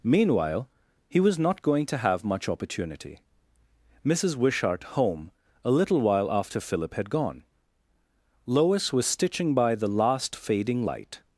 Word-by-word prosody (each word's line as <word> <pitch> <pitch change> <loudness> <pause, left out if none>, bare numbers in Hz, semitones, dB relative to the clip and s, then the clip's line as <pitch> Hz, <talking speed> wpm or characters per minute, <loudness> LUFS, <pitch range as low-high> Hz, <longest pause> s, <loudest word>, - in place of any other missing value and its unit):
Meanwhile 115 - +2 0.4
he 175 - +2
was 200 0 +4
not 175 +4 0
going 150 0 +2
to 145 - -3
have 105 -6 0
much 95 -2 -3
opportunity. 80 -5 -7 0.8
Missus 165 +3 +1
Wishart 125 -8 0
home 80 +2 -1 0.3
a 120 - +1
little 180 +3 +3
while 100 -3 +2
after 100 -2 -2
Philip - - -4
had - - -5
gone. - - -3 1.0
Lois 165 +11 +3
was 125 -2 +1
stitching 175 -4 +1
by 120 -3 +3
the 105 -1 -2
last 110 +6 +1
fading 115 +3 -1
light. 105 - -7
125 Hz, 140 wpm, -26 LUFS, 105-160 Hz, 1.0 s, was